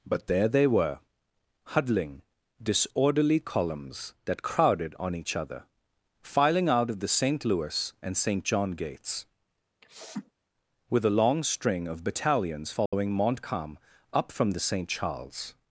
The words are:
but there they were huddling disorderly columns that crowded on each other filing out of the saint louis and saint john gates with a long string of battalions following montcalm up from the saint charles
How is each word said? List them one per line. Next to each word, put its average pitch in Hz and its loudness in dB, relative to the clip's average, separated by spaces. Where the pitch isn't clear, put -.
but - -2
there 92 4
they 139 4
were 85 2
huddling 95 0
disorderly 143 2
columns 78 -4
that 90 -2
crowded 92 2
on 90 -2
each 82 -6
other 65 -6
filing 160 2
out 120 4
of 107 -4
the 98 -4
saint 135 0
louis 87 0
and 92 -4
saint 98 0
john 101 0
gates 80 -8
with 117 2
a 107 4
long 117 4
string 92 -2
of 82 -8
battalions 95 -2
following 101 -2
montcalm 98 -2
up - -2
from 110 0
the 87 -2
saint 92 -4
charles - -6